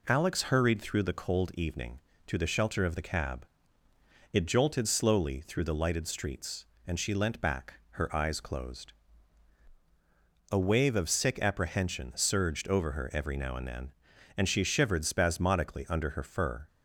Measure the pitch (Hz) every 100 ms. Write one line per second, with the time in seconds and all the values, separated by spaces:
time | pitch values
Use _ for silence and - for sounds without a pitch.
0 | - 131 185 180 - 131 120 107 - 107
1 | 92 87 - 90 90 - 80 71 60 62
2 | _ _ - 127 104 - 107 - 92 82
3 | - 90 69 64 - _ _ _ _ _
4 | _ _ - 104 82 117 151 131 110 -
5 | 110 107 73 67 - - 82 78 85 82
6 | 78 - 76 64 - - - _ - 87
7 | - 101 107 117 85 65 - - _ -
8 | 82 78 78 76 - 71 64 62 - _
9 | _ - _ _ - _ - - _ _
10 | _ _ _ _ _ 101 92 113 139 110
11 | 85 - 131 - 101 98 87 101 92 -
12 | 64 - - 101 87 76 - 98 80 69
13 | 64 76 73 69 65 64 65 60 65 _
14 | _ - - - 95 - 185 - 135 85
15 | 78 - 87 82 90 95 73 73 69 82
16 | 73 73 - - 76 58 76 _